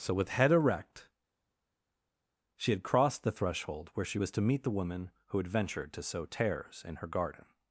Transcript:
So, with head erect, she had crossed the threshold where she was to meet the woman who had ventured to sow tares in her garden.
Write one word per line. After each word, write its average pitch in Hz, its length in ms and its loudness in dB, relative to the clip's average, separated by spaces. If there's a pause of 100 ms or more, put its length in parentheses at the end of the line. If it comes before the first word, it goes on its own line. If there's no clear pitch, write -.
So, 95 140 -2
with 92 140 2
head 135 220 4
erect, 139 600 2 (1400)
she - 160 0
had 95 100 2
crossed 139 440 2
the 117 60 2
threshold 80 600 -4
where 98 120 -2
she - 140 -6
was 98 160 0
to 107 160 2
meet 135 140 0
the 107 140 -2
woman 90 320 -4 (200)
who 101 100 0
had 90 80 -2
ventured 87 460 -2
to 85 100 -10
sow 82 240 -6
tares - 600 -4
in 82 100 -8
her 87 100 -10
garden. 82 400 -4 (240)